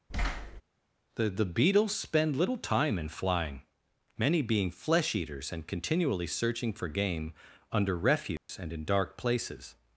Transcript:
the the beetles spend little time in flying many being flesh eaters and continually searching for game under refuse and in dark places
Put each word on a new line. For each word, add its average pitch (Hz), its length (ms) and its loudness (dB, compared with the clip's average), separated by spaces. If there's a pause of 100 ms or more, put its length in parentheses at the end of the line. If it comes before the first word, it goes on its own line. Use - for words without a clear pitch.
(1160)
the 110 140 2
the 98 160 2
beetles 185 500 4
spend 156 420 0
little 220 200 2
time 120 400 2
in 80 120 -2
flying 82 540 -2 (540)
many 147 260 2
being 104 280 2
flesh 156 480 0
eaters 73 380 -4
and 82 120 -6
continually 104 600 0
searching 117 480 -2
for 85 160 -6
game 82 420 -2 (400)
under 95 260 2
refuse 104 600 0
and 82 160 -6
in 80 100 -6
dark 98 320 0
places 120 600 -4 (200)